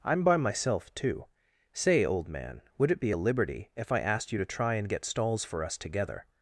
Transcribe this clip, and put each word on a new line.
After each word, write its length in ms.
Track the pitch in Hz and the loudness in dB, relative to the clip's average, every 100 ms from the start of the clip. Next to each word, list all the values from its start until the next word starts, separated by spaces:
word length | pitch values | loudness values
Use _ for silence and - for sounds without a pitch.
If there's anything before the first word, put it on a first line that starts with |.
"I'm 200 | - 165 | 0 2
by 120 | 180 | 4
myself, 560 | 175 123 - 131 98 - | 4 2 0 0 -2 -4
too. 320 | - 131 - - _ _ _ _ | -4 -2 -2 -8 _ _ _ _
Say, 300 | - - 165 | -2 2 4
old 240 | 78 90 80 | 4 0 -2
man, 360 | 73 64 64 _ - | -8 -8 -12 _ 0
would 100 | 147 | 2
it 100 | 180 | 4
be 120 | 117 | 2
a 80 | 87 | 2
liberty 520 | 101 127 85 62 - - | 2 2 0 -2 -10 -10
if 160 | 113 | -2
I 80 | 120 | -2
asked 320 | 101 107 - | 0 -2 -2
you 80 | 107 | -4
to 80 | 92 | -4
try 300 | - 117 110 | -2 -2 0
and 120 | 101 | -2
get 160 | 104 | -4
stalls 400 | - - 113 113 | -2 -2 0 -2
for 200 | - 82 | -2 -4
us 120 | 80 - | -4 -6
together?" 480 | - 92 98 52 - _ | -4 -4 -4 -6 -14 _